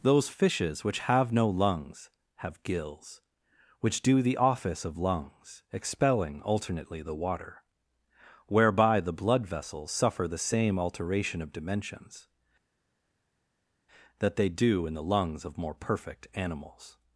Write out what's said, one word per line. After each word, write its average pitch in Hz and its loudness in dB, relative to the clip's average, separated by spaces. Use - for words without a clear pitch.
Those 139 6
Fishes 95 0
which 104 0
have 123 2
no 113 6
Lungs, 90 0
have - -10
Gills, 78 -6
which - 0
do 135 6
the 123 0
Office 120 0
of 78 -6
Lungs, 85 -4
expelling 98 0
alternately 87 -2
the 78 -6
Water, 85 -6
whereby 110 4
the 85 -4
Blood 104 0
Vessels 76 -8
suffer 101 0
the 82 -6
same 110 0
alteration 87 -4
of 76 -10
Dimensions, - -8
that 101 0
they 101 4
do 90 2
in 80 -4
the 78 -6
Lungs 87 -2
of 73 -10
more 80 -4
perfect - -6
Animals. 85 -8